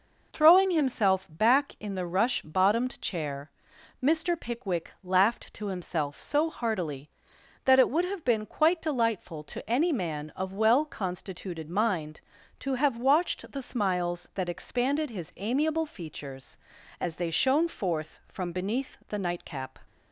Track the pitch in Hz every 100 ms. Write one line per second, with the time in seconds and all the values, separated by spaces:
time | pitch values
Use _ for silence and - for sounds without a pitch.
0 | _ _ _ - 311 359 381 330 269 -
1 | 202 190 - 160 220 262 285 - 208 190
2 | 175 185 247 - 156 185 190 226 254 -
3 | - 175 151 139 143 _ _ - - _
4 | 254 320 - 339 - 233 202 175 - -
5 | 180 185 214 - - - 208 185 - 165
6 | 147 - - 294 320 - 233 214 160 135
7 | 147 _ _ _ - _ - 262 220 285
8 | 359 381 262 220 214 - 311 359 320 254
9 | 233 220 - 156 156 - - 247 349 254
10 | 170 151 151 - 190 196 220 254 311 -
11 | 185 180 - 180 196 165 156 185 226 180
12 | 151 156 _ - - _ 277 247 285 233
13 | 254 302 349 - - 277 - 240 202 180
14 | 175 175 - - 196 175 - - 254 285
15 | 294 214 160 - 208 262 311 311 311 -
16 | 160 - 143 135 - - _ - - -
17 | 175 165 170 160 262 285 339 - 190 156
18 | 156 - _ - 175 175 190 247 269 -
19 | _ 208 185 175 - 143 131 - - _
20 | _